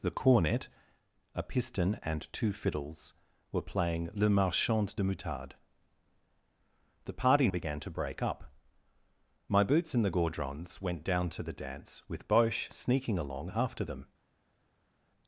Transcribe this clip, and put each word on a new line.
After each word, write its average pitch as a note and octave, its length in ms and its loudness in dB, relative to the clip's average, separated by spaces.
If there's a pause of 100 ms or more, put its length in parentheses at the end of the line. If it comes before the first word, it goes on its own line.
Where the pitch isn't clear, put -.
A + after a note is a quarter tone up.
The F2+ 100 0
cornet A2+ 560 4 (680)
a F2 80 -2
piston - 580 0
and D#2+ 320 -4
two A2 180 0
fiddles D#2 640 -4 (380)
were F2+ 100 0
playing E2+ 540 -2
"Le G#2 160 4
Marchand G2+ 640 2
de G2+ 80 0
Moutarde." D2+ 500 -4 (1500)
The - 80 -6
party C3+ 340 4
began D#2+ 340 -2
to G2 100 -8
break D2 320 -6
up. - 300 -6 (960)
My G2+ 160 4
Boots D3 300 2
and A#2 100 4
the G2 60 2
Gaudrons D#2+ 720 -2
went F2 240 -4
down F2+ 260 2
to - 120 -6
the D#2 100 -6
dance C#2 560 -10
with E2 180 -6
Boche A#2 440 2
sneaking B2 480 0
along D2 340 -4
after A2 320 -2
them. C#2 240 -8 (1200)